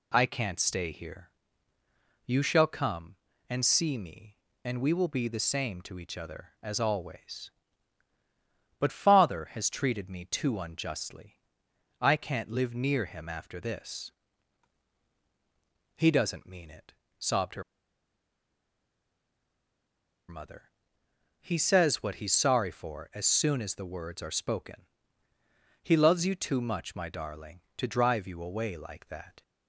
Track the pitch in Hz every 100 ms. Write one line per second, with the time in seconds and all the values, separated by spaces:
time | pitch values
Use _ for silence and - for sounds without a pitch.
0 | _ 120 127 - 107 87 - 98 87 78
1 | 82 85 82 _ _ _ _ _ _ _
2 | _ _ - 131 139 165 156 - 131 85
3 | 82 - _ _ _ 127 123 - 165 127
4 | 90 - 107 _ _ _ 120 123 139 170
5 | 175 135 117 107 - 139 131 90 - 90
6 | 85 - 82 80 90 _ 107 104 110 101
7 | 82 82 - - - _ _ _ _ _
8 | _ _ _ _ _ _ _ _ 139 -
9 | 202 202 160 87 78 113 - - 135 107
10 | 92 92 90 - 143 104 85 82 92 -
11 | - 82 101 _ _ _ _ _ _ _
12 | 127 151 - 127 - 127 127 120 135 139
13 | 92 87 80 80 - 90 110 101 - -
14 | - _ _ _ _ _ _ _ _ _
15 | _ _ _ _ _ _ _ _ _ _
16 | 160 139 104 87 - 92 82 78 - _
17 | _ _ - 110 92 - - _ _ _
18 | _ _ _ _ _ _ _ _ _ _
19 | _ _ _ _ _ _ _ _ _ _
20 | _ _ - 80 76 - _ _ _ _
21 | _ _ _ _ - 170 - 190 160 135
22 | 107 - 104 - 139 127 98 - 82 73
23 | 80 104 - - 151 139 104 - 92 90
24 | 82 85 80 - - 104 - - _ _
25 | _ _ _ _ _ _ _ _ - 160
26 | 151 180 175 190 - 131 120 92 - 98
27 | 85 82 78 78 78 87 _ - 120 123
28 | 120 117 92 85 85 101 113 82 80 78
29 | - 78 90 - _ _